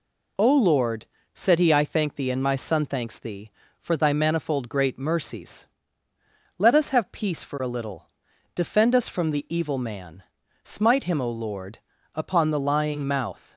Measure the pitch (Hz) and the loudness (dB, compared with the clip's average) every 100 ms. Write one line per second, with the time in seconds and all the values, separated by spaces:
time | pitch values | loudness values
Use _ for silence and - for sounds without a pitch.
0 | _ _ _ - 226 294 202 143 120 113 | _ _ _ 0 4 4 4 4 2 -4
1 | - _ _ - - 170 170 147 151 160 | -8 _ _ -4 2 4 6 4 2 0
2 | 151 - 127 127 135 135 - 156 147 131 | -2 -2 -2 0 0 -2 0 -2 0 -4
3 | 117 - 117 101 107 _ _ _ - 160 | -6 -8 -10 -10 -14 _ _ _ -4 0
4 | 147 147 156 160 - 147 120 139 135 - | 2 2 0 0 -2 -4 -2 0 0 0
5 | 139 165 - 107 85 - - _ _ _ | -2 -2 -4 -12 -12 -20 -20 _ _ _
6 | _ _ _ _ _ _ 208 294 294 254 | _ _ _ _ _ _ 4 4 2 0
7 | 196 - 208 160 - 139 127 120 110 87 | 0 -6 -4 -4 -8 -6 -4 -4 -6 -10
8 | _ _ _ _ _ - 170 208 233 247 | _ _ _ _ _ -6 0 2 4 2
9 | - - 160 147 - 170 151 135 120 101 | 0 -2 -2 -2 -2 -4 -2 -2 -4 -6
10 | 87 85 _ _ _ _ - - 220 269 | -10 -16 _ _ _ _ -20 -2 0 2
11 | 170 156 120 113 110 98 92 - _ _ | 0 -2 -2 -4 -6 -6 -8 -14 _ _
12 | _ - - 180 156 151 139 147 151 147 | _ -10 -2 0 2 0 0 0 0 -4
13 | 139 139 107 - _ | -2 -2 -4 -8 _